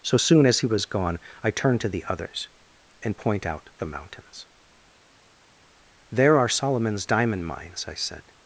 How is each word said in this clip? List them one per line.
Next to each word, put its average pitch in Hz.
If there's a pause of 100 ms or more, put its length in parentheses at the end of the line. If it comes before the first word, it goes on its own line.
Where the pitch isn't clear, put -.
So -
soon 151
as 123
he 131
was 107
gone 87 (240)
I 110
turned 123
to 107
the 92
others, - (540)
and 107
point 104
out 78 (100)
the -
mountains. - (1700)
"There 139
are 123
Solomon's 113
diamond 110
mines," 80
I 80
said. - (220)